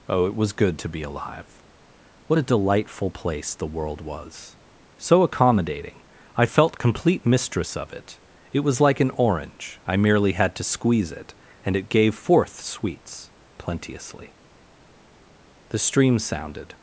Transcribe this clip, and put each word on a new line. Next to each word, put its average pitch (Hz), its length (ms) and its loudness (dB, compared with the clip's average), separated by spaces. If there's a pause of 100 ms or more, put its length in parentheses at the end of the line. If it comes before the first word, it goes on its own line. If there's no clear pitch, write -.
Oh, 92 180 2
it 101 100 -4
was 107 160 0
good 90 280 0
to - 100 -8
be 78 140 -8
alive! - 600 -12 (640)
What 160 140 2
a 156 60 2
delightful 101 680 0
place 78 440 -6
the 87 120 -6
world 78 340 -6
was! 76 540 -14 (420)
so 185 260 4
accommodating, 104 800 0 (340)
I 120 80 6
felt 156 340 2
complete 123 480 0
mistress 120 480 0
of 69 180 -10
it. - 280 -18 (320)
It 139 80 0
was 143 200 0
like 143 200 4
an 131 100 2
orange 87 760 -2
I 92 100 0
merely 101 360 4
had 92 240 0
to - 60 -8
squeeze 113 480 0
it - 240 -14 (300)
and 98 100 0
it 98 140 -4
gave 110 260 4
forth - 460 0
sweets - 720 -10 (100)
plenteously. - 960 -12 (1300)
The 110 100 -4
stream 131 400 2
sounded 76 640 -8